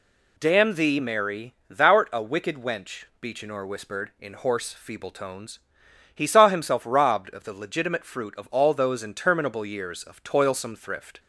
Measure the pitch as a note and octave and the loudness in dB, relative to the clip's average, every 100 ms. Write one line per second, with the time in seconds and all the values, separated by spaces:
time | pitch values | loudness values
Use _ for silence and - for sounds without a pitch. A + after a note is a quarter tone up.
0 | _ _ _ _ D#3 F#3+ A3 E3 D#3 C#3+ | _ _ _ _ 2 4 4 2 2 2
1 | B2 A2 G2+ G#2 A#2+ _ _ G2 D#3 G#3 | -2 -4 -4 -6 -12 _ _ 4 6 6
2 | - A#2 A2 D3+ F3+ D#3 A#2+ G#2+ F#2 - | 4 -4 -2 -2 -2 -4 -4 -6 -8 -16
3 | - _ A#2+ G#2+ G#2+ G#2 G2 G2 - G2 | -18 _ -10 -10 -10 -10 -8 -10 -8 -8
4 | G#2 _ G2+ G2 C3 A#2+ - - - G#2+ | -8 _ -18 -4 -2 -2 -4 -14 -14 -12
5 | F#2 - G2 F#2+ G#2+ - _ _ _ _ | -12 -12 -12 -12 -16 -20 _ _ _ _
6 | _ - D3+ A3 G#3+ F#3 D3 B2 A#2 C3+ | _ -6 4 8 8 6 0 -2 2 4
7 | C#3 G#2 F#2 G2 - G2 G#2 D#3+ E3+ E3+ | 4 2 -4 -14 -14 -12 -8 -4 -2 -4
8 | - C3 G#2+ G2+ G2+ B2+ D3 C#3 C3 B2+ | -6 -10 -10 -12 -4 2 4 4 0 0
9 | G#2+ G2+ F3+ E3+ C#3+ A2+ G#2 G#2 F2+ E2 | -8 -2 0 2 0 -4 -6 -8 -8 -10
10 | - - - C#3+ C#3 B2+ A#2 G#2+ - E2 | -16 -18 0 4 4 2 -6 -12 -10 -10
11 | - - | -10 -20